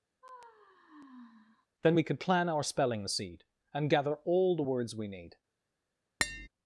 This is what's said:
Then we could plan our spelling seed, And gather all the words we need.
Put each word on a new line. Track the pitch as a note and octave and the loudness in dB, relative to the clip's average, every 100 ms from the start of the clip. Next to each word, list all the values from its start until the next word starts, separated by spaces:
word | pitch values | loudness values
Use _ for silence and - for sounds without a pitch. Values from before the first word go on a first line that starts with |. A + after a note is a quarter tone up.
| _ _ B4+ B4+ A#4 A4 G4+ F#4 E4 D4+ C4+ B3+ A#3 A3+ _ _ _ _ | _ _ -20 -20 -20 _ -20 _ _ -20 -20 -20 -20 -20 _ _ _ _
Then | E3 E3+ | 4 4
we | |
could | D3+ C#3+ | 2 -4
plan | - F3+ F3 | 0 2 2
our | D3+ | -2
spelling | - - C3 A2 G2 | -2 0 0 0 -4
seed, | - G2 E2+ _ _ _ | -6 -8 -12 _ _ _
And | D3 D3 | -4 2
gather | D3+ C#3 D3 | 2 2 -4
all | - F3+ F#3 E3+ | 2 2 4 2
the | |
words | C3+ B2+ A#2 | 0 0 -2
we | A2 G#2 | -6 -8
need. | F#2+ E2+ - _ _ _ _ _ _ _ _ A#5 A#5 - _ | -10 -14 -20 _ _ _ _ _ _ _ _ -2 -2 -16 _